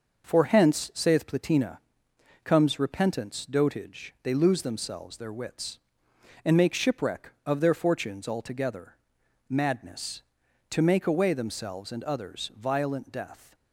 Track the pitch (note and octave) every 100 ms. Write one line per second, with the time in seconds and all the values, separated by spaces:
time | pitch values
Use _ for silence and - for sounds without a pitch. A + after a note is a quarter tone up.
0 | _ _ - E3+ D#3 - D3+ - - -
1 | E3+ D#3+ - C#3 - D3+ G#2+ - _ _
2 | _ _ _ _ - D#3+ D3+ - C#3 -
3 | F#3+ - G#2 - - C#3 D3 A2+ F#2 -
4 | - _ B2+ C3 E3+ F#3 C3 A2 - F2+
5 | F2+ - A2+ A2 A#2 - - - _ _
6 | _ _ - - - E3 F3 - C4 -
7 | B2+ F2+ - _ - C#3+ E3 D#3 F3 E3
8 | A2 G2 G#2+ A2+ - B2+ C3 G2+ E2+ _
9 | _ _ _ _ _ C3+ C#3+ A#2+ F2+ F#2
10 | - - _ _ _ _ _ - E3 F#3
11 | F3+ D#3+ G3 C#3 A2+ - G#2+ F#2 G2+ A#2+
12 | D3 C#3 F#2 - - G#2+ B2 C#3 C#3+ C#3
13 | - B2+ F#2+ - - _ _